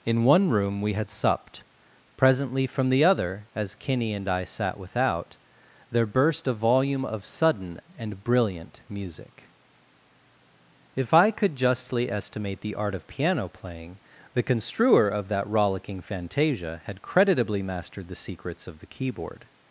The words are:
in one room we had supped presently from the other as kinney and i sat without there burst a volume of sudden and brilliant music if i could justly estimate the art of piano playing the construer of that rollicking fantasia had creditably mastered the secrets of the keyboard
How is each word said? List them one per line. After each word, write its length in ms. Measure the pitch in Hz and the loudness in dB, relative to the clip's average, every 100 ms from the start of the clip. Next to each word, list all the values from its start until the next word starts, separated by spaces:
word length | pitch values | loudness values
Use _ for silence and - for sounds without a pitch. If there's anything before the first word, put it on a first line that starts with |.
in 200 | - 117 | 2 4
one 260 | 117 175 196 | 6 6 4
room 320 | 110 98 101 | 2 0 -2
we 120 | 104 | -2
had 160 | 101 104 | -2 -4
supped 540 | - 117 87 - - - _ _ _ _ - | 0 0 0 -4 -20 -20 _ _ _ _ 2
presently 500 | 135 131 135 135 131 | 4 4 -2 -2 -2
from 220 | - 131 | 0 2
the 140 | 131 | 4
other 440 | 160 151 90 98 104 | 4 2 -2 -4 -8
as 200 | 110 101 | -6 -4
kinney 380 | - - 127 113 | -6 -4 -2 -2
and 140 | 104 98 | -2 -2
i 160 | 92 | -2
sat 360 | 92 - 98 - | -4 -2 -4 -4
without 580 | 92 120 131 85 - - _ _ _ _ _ | -6 0 0 0 -6 -16 _ _ _ _ _
there 140 | 117 | 0
burst 420 | 113 131 151 156 131 | 2 4 2 2 -4
a 60 | |
volume 520 | 110 113 131 139 135 | 0 2 2 2 -2
of 200 | 127 110 | -4 -6
sudden 540 | - - 160 113 90 85 _ - | -6 0 0 0 -6 -10 _ -10
and 260 | 110 101 | -8 -6
brilliant 600 | 120 123 110 87 82 - - | 2 2 2 -2 -12 -18 -10
music 640 | 101 95 - - - - _ _ _ _ _ _ _ _ _ _ _ _ _ _ | -8 -8 -10 -16 -20 -20 _ _ _ _ _ _ _ _ _ _ _ _ _ _
if 180 | - 123 | -4 4
i 180 | 160 208 | 6 6
could 240 | 220 196 | 2 -2
justly 560 | 135 127 123 - 120 120 | 2 2 2 -2 -2 0
estimate 500 | 104 - 110 101 95 | -2 -4 -6 -4 -4
the 140 | 107 | -6
art 200 | 98 104 | -2 -2
of 120 | 95 - | -4 -8
piano 400 | - 156 170 92 | -2 0 0 -4
playing 520 | - 90 82 82 95 _ - - | -8 -12 -10 -14 -16 _ -20 -4
the 100 | 123 | -4
construer 640 | - 120 - - 254 175 104 | 0 0 0 0 4 6 4
of 200 | 104 95 | 0 -2
that 200 | 101 101 | -2 0
rollicking 540 | 107 104 95 - 98 | 2 2 0 -6 -10
fantasia 800 | - 95 87 - 156 110 82 82 | -6 -8 -4 0 0 0 -6 -8
had 160 | - 92 | -10 -12
creditably 600 | - 180 196 147 110 104 | 0 2 4 2 0 -2
mastered 460 | 95 90 - - 87 | -2 -4 -6 -12 -10
the 80 | |
secrets 520 | 87 - 90 90 85 - | -10 -8 -8 -8 -8 -12
of 120 | 78 | -14
the 80 | - | -18
keyboard 580 | - 131 95 82 - - _ _ | -6 -6 -4 -8 -10 -20 _ _